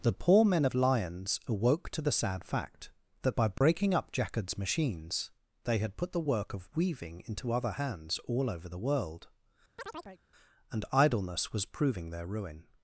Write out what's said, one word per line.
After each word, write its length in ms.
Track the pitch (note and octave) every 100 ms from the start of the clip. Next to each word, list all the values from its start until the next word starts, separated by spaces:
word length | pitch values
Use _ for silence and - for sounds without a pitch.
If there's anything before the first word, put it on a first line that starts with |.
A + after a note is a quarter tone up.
The 100 | A2+
poor 320 | G2 - G3+
men 200 | A3 F3
of 120 | C#3
Lyons 640 | B2 B2+ B2+ F2 F2+ F#2+ - -
awoke 400 | G#2 A#2 D#3+ -
to 120 | -
the 120 | C#3+
sad 320 | - G#2 F#2
fact, 480 | - C3 D2 - - _ _ _
that 120 | C3
by 140 | B2 A2
breaking 460 | - C#3+ E3+ G3+
up 180 | F3 -
Jacquard's 440 | - A2+ - F#2 -
machines, 760 | G2 - D3 E2+ D#2+ - - _ _ _
they 140 | - A2+
had 180 | G#2 -
put 160 | F3+
the 160 | F3 D3+
work 260 | A2 G2+
of 160 | F#2+ - D3+
weaving 460 | F3+ D3 E2+ E2+ -
into 260 | G#2+ A#2+
other 200 | A#2+ A#2
hands 480 | F#2+ C#3+ F2 D#2+ - -
all 200 | A#2+ C3
over 220 | E2+ F2
the 80 | F#2
world; 520 | A#2+ C#3+ E2+ E2 - _ _ _ _ - C5 - G3+ F#3+ _ _ _ _ _
and 160 | A2+ -
idleness 600 | C3 D3 A#2+ F2+ F2 -
was 140 | G#2+ -
proving 420 | - C#3+ G2+ E2
their 180 | E2+ F2
ruin. 440 | G#2+ F#2+ D#2 - _